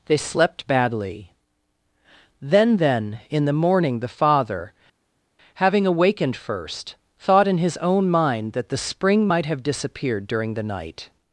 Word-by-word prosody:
They 155 Hz, -, +3 dB
slept 165 Hz, +4 st, 0 dB
badly; 110 Hz, -, -2 dB, 1.1 s
then 210 Hz, -, +4 dB
then, 115 Hz, -, 0 dB
in 150 Hz, 0 st, 0 dB
the 145 Hz, -, +1 dB
morning, 165 Hz, -5 st, +2 dB
the 125 Hz, -, -6 dB
father, 145 Hz, 0 st, 0 dB, 0.8 s
having 190 Hz, +1 st, +3 dB
awakened 175 Hz, -, +2 dB
first, -, -, -9 dB, 0.2 s
thought 195 Hz, +1 st, +5 dB
in 190 Hz, -2 st, +1 dB
his 175 Hz, -3 st, -1 dB
own 185 Hz, +2 st, +1 dB
mind 125 Hz, -11 st, 0 dB
that 125 Hz, -1 st, -5 dB
the 135 Hz, -, -3 dB
spring 205 Hz, +2 st, +1 dB
might 170 Hz, -2 st, +1 dB
have 155 Hz, -5 st, -5 dB
disappeared 130 Hz, -6 st, -4 dB
during 110 Hz, 0 st, -4 dB
the 110 Hz, -, -5 dB
night. 95 Hz, -7 st, -10 dB
145 Hz, 145 wpm, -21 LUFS, 115-180 Hz, 1.1 s, thought